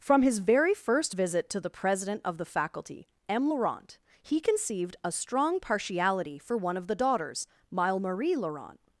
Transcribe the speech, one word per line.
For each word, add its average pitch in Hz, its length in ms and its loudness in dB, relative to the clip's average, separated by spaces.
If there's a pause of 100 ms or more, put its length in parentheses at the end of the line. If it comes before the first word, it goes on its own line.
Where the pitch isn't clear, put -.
From 277 220 6
his 247 160 4
very 254 340 6
first 294 400 0
visit 175 380 0
to 202 100 -6
the 170 100 -6
president 196 560 -2
of 175 120 -4
the 165 80 -6
Faculty, - 640 -6 (200)
M. 254 200 0
Laurent, 240 500 -2 (260)
he 311 180 0
conceived 208 600 0
a 175 80 -2
strong - 480 -2
partiality 185 800 -2
for - 160 -6
one 180 220 -2
of 185 100 -6
the 208 80 -2
daughters, 190 520 -2 (240)
Mile 185 280 0
Marie 196 380 0
Laurent. 147 420 -6 (220)